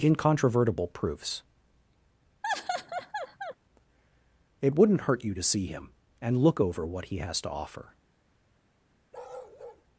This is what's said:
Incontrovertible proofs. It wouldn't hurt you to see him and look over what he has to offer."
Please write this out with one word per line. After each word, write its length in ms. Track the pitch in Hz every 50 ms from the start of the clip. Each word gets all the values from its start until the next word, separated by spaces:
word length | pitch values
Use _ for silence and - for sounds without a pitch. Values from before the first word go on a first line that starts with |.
| -
Incontrovertible 840 | 156 160 - - 156 156 147 - 127 110 120 120 113 87 87 87
proofs. 560 | - _ - - 82 73 - - - - - _ _ _ _ _ _ _ _ _ _ _ _ _ _ _ _ _ _ _ _ - 855 807 - - - 719 - - - 679 719 - - - 831 640 - - _ 807 679 - _ _ _ _ _ _ _ _ _ _ _ _ _ _ _ _ _ _ _ _ _
It 140 | - 139 143
wouldn't 260 | 156 214 220 202 156
hurt 240 | - - 127 - -
you 80 | 107 92
to 80 | 90
see 240 | 87 - - 107 92
him 240 | - 78 71 71 - _ _ _ _ _ _
and 160 | 123 120 123 123
look 200 | 135 165 160 -
over 280 | 104 90 85 - 80
what 200 | 82 90 92 -
he 120 | - 98 90
has 240 | - 90 82 -
to 80 | - 85
offer." 420 | 73 73 73 - - - - - _ _ _ _ _ _ _ _ _ _ _ _ _ _ _ _ _ _ _ _ _ _ _ _ 480 480 494 - 508 523 494 415 - 554 - 480 427 _ _ _ _